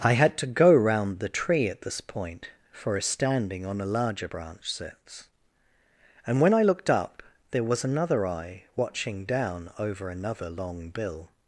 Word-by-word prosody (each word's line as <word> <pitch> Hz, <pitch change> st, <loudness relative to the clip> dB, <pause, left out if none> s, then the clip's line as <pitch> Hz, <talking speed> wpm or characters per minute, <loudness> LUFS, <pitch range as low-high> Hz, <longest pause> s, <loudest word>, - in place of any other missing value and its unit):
I 120 Hz, 0 st, +6 dB
had 150 Hz, +5 st, +6 dB
to 145 Hz, -, -2 dB
go 165 Hz, +8 st, +8 dB
round 105 Hz, -, +3 dB
the -, -, -4 dB
tree -, -, +1 dB
at -, -, -10 dB
this -, -, -6 dB
point 85 Hz, 0 st, -10 dB, 0.2 s
for 100 Hz, -, -3 dB
a 100 Hz, -, -4 dB
standing 105 Hz, -9 st, 0 dB
on 100 Hz, +1 st, -5 dB
a 100 Hz, -, -4 dB
larger 110 Hz, 0 st, -2 dB
branch; 80 Hz, -2 st, -8 dB
sits -, -, -10 dB, 1.0 s
and 125 Hz, +4 st, +1 dB
when 185 Hz, +7 st, +8 dB
I 225 Hz, -, +6 dB
looked 190 Hz, -4 st, +3 dB
up, -, -, +1 dB, 0.3 s
there 120 Hz, -3 st, 0 dB
was 120 Hz, +1 st, 0 dB
another 145 Hz, -, +1 dB
eye 90 Hz, +1 st, -7 dB
watching 115 Hz, -5 st, -3 dB
down 95 Hz, -8 st, -3 dB
over 100 Hz, -3 st, -5 dB
another 90 Hz, 0 st, -7 dB
long 85 Hz, -1 st, -9 dB
bill. 85 Hz, -6 st, -7 dB
105 Hz, 175 wpm, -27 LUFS, 90-125 Hz, 1.0 s, go